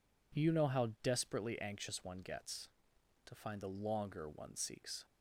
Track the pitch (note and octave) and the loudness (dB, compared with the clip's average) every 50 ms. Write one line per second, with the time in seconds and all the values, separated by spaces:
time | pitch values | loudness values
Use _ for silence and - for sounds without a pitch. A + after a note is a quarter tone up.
0 | _ _ _ _ _ _ - C#3+ D3+ E3 E3 D#3+ D3+ C3+ C3 C3+ A#2+ A2+ A2 _ | _ _ _ _ _ _ 0 4 4 6 8 6 6 6 6 4 2 2 0 _
1 | - C3 B2 - - - - A#2 G2 A#2 A2 - G2 G#2 G#2 - - - - - | 2 4 4 4 2 0 0 0 0 0 -2 -2 -2 -4 -4 -4 -6 -6 -6 -6
2 | - F#2 F2+ F#2 F2 D#2 D2+ - - - - - - - _ _ _ _ _ _ | -6 -6 -8 -8 -6 -6 -6 -6 -6 -8 -8 -8 -8 -12 _ _ _ _ _ _
3 | _ _ _ _ _ - A#2 - - A2 G#2 G2+ G2+ G2 F#2+ G2+ G#2 G#2+ A2 G#2+ | _ _ _ _ _ -18 -16 -8 -6 -6 -4 -4 -4 -4 -4 0 0 2 2 2
4 | G#2 G2+ G2+ F2+ D#2 D2+ D2+ - - - - - - - - - - - - - | 0 -2 -4 -6 -6 -6 -8 -10 -12 -10 -6 -6 -4 -4 -6 -10 -8 -8 -8 -8
5 | - _ _ _ | -8 _ _ _